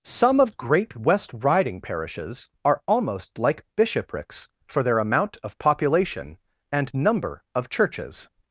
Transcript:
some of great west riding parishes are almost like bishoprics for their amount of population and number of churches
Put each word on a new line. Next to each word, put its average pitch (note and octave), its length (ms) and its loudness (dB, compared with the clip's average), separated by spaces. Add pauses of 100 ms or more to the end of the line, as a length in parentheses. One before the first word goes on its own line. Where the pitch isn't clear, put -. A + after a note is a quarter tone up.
some C4+ 360 2
of B3+ 120 4
great D#3 480 0
west D3+ 380 0
riding C3 480 0
parishes E2 640 -8 (160)
are C#3+ 220 4
almost F3 500 -2
like B2 280 0 (100)
bishoprics - 720 -2 (180)
for C#3 160 -2
their A#2+ 160 2
amount A#2+ 440 0
of - 160 -10
population D3 800 0 (340)
and C#3+ 220 -2
number C#3 480 0 (120)
of B2 140 -2
churches - 600 -4 (220)